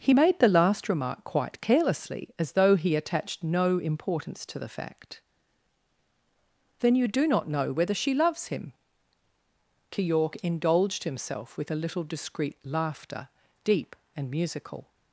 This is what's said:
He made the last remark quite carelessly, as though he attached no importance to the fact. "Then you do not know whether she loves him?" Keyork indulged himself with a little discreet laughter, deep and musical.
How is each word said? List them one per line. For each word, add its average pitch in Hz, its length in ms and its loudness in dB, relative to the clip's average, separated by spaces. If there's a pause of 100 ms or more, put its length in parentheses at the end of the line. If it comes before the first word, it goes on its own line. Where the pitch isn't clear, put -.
He 269 120 6
made 311 260 6
the 233 80 6
last 180 420 4
remark 139 360 -2
quite - 360 -4
carelessly, 233 760 0
as 156 140 -4
though 196 240 6
he 165 200 0
attached - 480 -4
no 180 360 2
importance 156 680 -4
to - 140 -12
the 131 100 -8
fact. - 520 -12 (1600)
"Then 240 140 4
you 254 120 2
do 262 200 0
not 233 220 0
know 139 240 -2
whether 175 220 0
she - 180 -2
loves 311 360 0
him?" - 260 -8 (1160)
Keyork 160 520 0
indulged 170 600 0
himself 123 540 -8
with 147 140 -6
a 156 40 -2
little 160 280 -4
discreet 151 600 -8
laughter, 143 680 -6 (340)
deep 208 320 0 (220)
and 135 160 -6
musical. - 580 -6 (220)